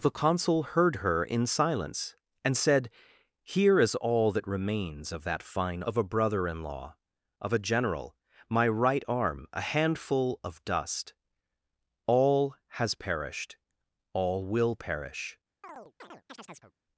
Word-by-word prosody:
The 145 - +4
Consul 160 +3 +2
heard 175 +3 +3
her - - +1
in 120 +1 0
silence, 120 - 0 0.3
and 130 0 +2
said, 135 -2 +4 0.5
"Here 195 0 +5
is 110 - +5
all 115 -2 +2
that 105 0 -3
remains 95 -6 -4
of - - -8
that - - -3
fine 90 -2 -4
of 115 -1 -4
a 110 -6 +1
brother 110 -4 +1
in 80 -2 -5
law, 75 -3 -10 0.4
of 100 +3 -5
a 115 - +4
general, 115 +4 -1 0.3
my 115 +1 +4
right 125 +5 +3
arm, 110 - -1
a - - -4
handful 150 -4 0
of - - -10
dust; - - -3 0.9
all 140 +3 +4 0.2
has - - +1
perished, - - -5 0.6
all 95 0 -1
will 115 +3 +1
perish. - - -7
115 Hz, 130 wpm, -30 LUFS, 100-135 Hz, 0.9 s, Here